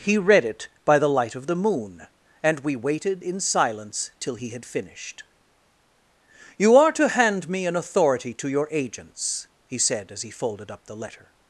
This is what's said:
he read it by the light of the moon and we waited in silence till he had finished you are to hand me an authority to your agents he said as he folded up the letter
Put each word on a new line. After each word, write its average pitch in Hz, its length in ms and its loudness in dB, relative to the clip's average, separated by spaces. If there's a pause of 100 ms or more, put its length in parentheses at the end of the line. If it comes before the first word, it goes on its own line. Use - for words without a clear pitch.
he 208 140 2
read 185 280 6
it - 220 -6 (160)
by 151 140 6
the 147 100 4
light 127 280 0
of 131 100 -12
the 170 100 -2
moon 127 520 -4 (340)
and 156 200 0
we 143 140 -2
waited 151 480 -4
in 180 200 -6
silence 107 720 -2 (100)
till 123 160 -6
he 120 140 -10
had 120 140 -12
finished - 600 -12 (1300)
you 220 200 6
are 302 160 8
to 311 160 2
hand 202 420 0
me 185 160 -4
an 175 100 -2
authority 139 600 0
to 139 120 -8
your 143 220 -2
agents 120 760 -8 (180)
he 127 120 -10
said 107 340 -2
as 98 100 -14
he 110 80 -12
folded 104 400 -8
up 104 140 -16
the 107 140 -16
letter - 340 -14 (180)